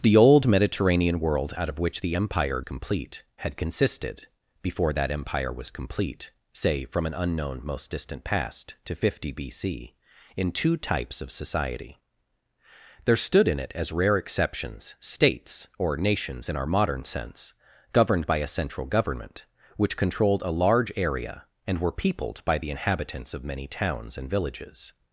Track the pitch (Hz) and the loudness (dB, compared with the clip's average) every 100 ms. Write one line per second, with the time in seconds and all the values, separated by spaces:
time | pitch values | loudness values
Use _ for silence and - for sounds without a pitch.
0 | 117 107 123 147 131 95 101 - 95 87 | 8 8 10 8 8 4 4 4 4 4
1 | 87 85 80 73 71 - 80 76 85 - | 4 2 0 0 -2 -4 -4 -2 -2 -2
2 | 87 82 104 - 71 65 64 65 - 95 | -2 -2 0 0 0 -2 -6 -10 -4 -4
3 | 64 - _ _ 85 - 80 - 139 - | -4 -10 _ _ -8 -4 -4 2 0 0
4 | - 52 - _ _ _ 92 - 82 73 | -6 -10 -18 _ _ _ -6 0 0 0
5 | 67 73 69 71 64 62 - - 65 - | -2 -4 -4 -4 -4 -4 -6 -6 -6 -2
6 | 95 - - _ _ - 90 73 64 90 | -4 -4 -10 _ _ -2 0 0 -2 -2
7 | 80 73 90 80 73 65 69 67 - 80 | -2 -2 -2 -2 -4 -6 -6 -6 -6 -6
8 | - 73 - 98 58 - - - - 85 | -6 -8 -4 -2 -2 -6 -8 -10 -8 0
9 | 107 - 73 67 67 - 98 67 58 _ | 0 0 -8 -6 -6 -2 -2 -4 -10 _
10 | _ - - - 92 - 160 165 - 71 | _ -20 -12 -2 0 2 2 2 0 -2
11 | 60 - 71 - 73 82 69 60 - - | 0 -4 -2 -2 0 0 -2 -6 -10 -16
12 | _ _ _ _ _ _ _ - - - | _ _ _ _ _ _ _ -20 -20 -4
13 | - 113 - 190 214 71 65 - 78 80 | 2 2 4 4 4 2 -4 -4 -2 2
14 | 95 101 - - 80 - 60 53 - - | 4 2 0 0 0 -2 -8 -8 -10 -2
15 | - - 147 62 - - - _ 87 73 | -2 4 2 2 -2 -4 -4 _ -2 0
16 | 98 104 - 64 - 73 69 92 104 65 | 0 0 -2 -6 -4 -4 0 2 2 0
17 | 62 - 57 - - _ _ _ _ 120 | -2 -4 -6 -6 -6 _ _ _ _ 2
18 | 110 92 - 78 71 - 73 - 67 107 | 4 2 2 -2 0 -2 -4 -6 -2 0
19 | 113 64 - - - _ _ - 104 - | 0 -6 -10 -16 -18 _ _ -2 0 2
20 | 95 - 104 101 90 82 90 120 117 - | 0 2 2 2 0 2 4 4 2 -2
21 | 85 65 60 - _ _ - 90 85 - | -2 -2 -6 -12 _ _ -4 0 -2 0
22 | 190 185 58 - - 78 73 69 - 92 | -2 -2 -6 -4 -2 0 -2 -4 -2 -2
23 | - 69 - 71 69 67 67 - 95 62 | -4 -8 -8 -8 -6 -8 -8 -4 -2 -4
24 | 57 - 65 98 78 - - - - _ | -6 -8 -4 -2 -2 -6 -12 -8 -8 _
25 | _ | _